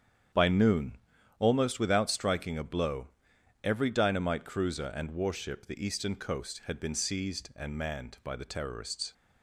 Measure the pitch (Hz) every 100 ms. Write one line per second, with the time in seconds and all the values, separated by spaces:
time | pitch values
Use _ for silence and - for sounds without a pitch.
0 | _ _ _ 92 90 92 110 87 65 -
1 | _ _ _ _ 110 131 127 - 107 98
2 | 107 - 101 92 92 80 71 87 82 67
3 | 62 _ _ _ _ _ 101 110 135 117
4 | 104 95 87 82 - 98 92 80 69 71
5 | 78 80 95 87 - 65 - - 101 -
6 | 101 95 - 76 - - - 80 80 78
7 | - 95 95 90 - - 73 76 78 71
8 | 64 - 69 64 - - 69 58 52 -
9 | - _ _ _